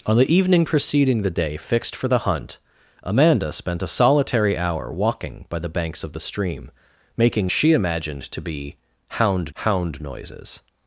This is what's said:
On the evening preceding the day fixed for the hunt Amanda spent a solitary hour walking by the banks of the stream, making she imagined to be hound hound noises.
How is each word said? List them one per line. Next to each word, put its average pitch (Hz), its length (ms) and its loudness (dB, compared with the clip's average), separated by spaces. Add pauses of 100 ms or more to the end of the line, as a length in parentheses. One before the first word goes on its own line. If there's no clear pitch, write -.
On 107 120 4
the 131 160 4
evening 180 320 4
preceding 139 560 2
the 98 80 0
day 78 280 -2
fixed - 380 -2
for - 120 -4
the 123 120 2
hunt 78 380 -2 (460)
Amanda 113 480 4
spent 87 320 -4
a 92 40 -4
solitary 123 720 2
hour 80 340 -2
walking 78 580 -4
by 85 100 -4
the 82 100 -6
banks 82 340 -4
of 73 100 -8
the 80 60 -8
stream, 82 520 -6 (460)
making 110 340 2
she - 220 2
imagined 82 600 -2
to 80 100 -10
be 73 340 -8 (340)
hound 92 460 0
hound 87 460 -2
noises. 53 600 -10 (260)